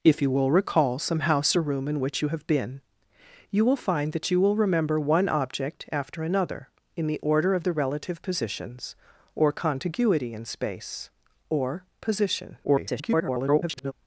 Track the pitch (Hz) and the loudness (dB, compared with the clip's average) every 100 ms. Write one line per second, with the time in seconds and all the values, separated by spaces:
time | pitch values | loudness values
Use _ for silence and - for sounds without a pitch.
0 | 165 143 139 131 135 160 196 170 135 127 | 6 4 2 2 4 2 4 2 2 0
1 | - 165 160 147 147 180 151 135 139 151 | -2 -2 2 0 2 0 0 -2 -2 -2
2 | 131 - 147 156 - 147 110 135 _ _ | -2 -2 -4 -4 -2 -2 -2 -10 _ _
3 | _ _ - - _ 196 226 269 - 160 | _ _ -20 -20 _ 2 2 2 0 0
4 | 151 156 - 180 196 208 202 165 156 156 | 0 -2 0 2 4 4 2 2 2 0
5 | 143 165 196 151 135 - 139 - - 151 | 2 2 2 0 -2 -4 -6 -6 -6 -6
6 | 135 - 160 196 170 - - _ _ - | -6 -6 -2 0 0 -4 -10 _ _ -6
7 | 156 151 151 151 180 185 180 156 135 147 | -4 -2 2 2 2 0 0 0 -2 -2
8 | - 170 - 180 110 - 92 123 - - | -6 -8 -6 -4 -4 -6 -10 -10 -14 -16
9 | _ _ _ - 151 - 165 135 170 160 | _ _ _ 0 0 2 -2 -2 -4 0
10 | 240 160 120 110 117 - 113 98 - - | 2 2 -2 -8 -10 -4 -4 -4 -12 -14
11 | - _ _ _ _ 151 131 175 _ _ | -16 _ _ _ _ -2 -2 -4 _ _
12 | - 208 202 - - - - 139 - 120 | -6 0 0 -2 -8 -8 2 2 2 -4
13 | 156 160 175 127 135 151 170 - 135 - | 0 0 2 -2 2 2 2 -4 -8 -8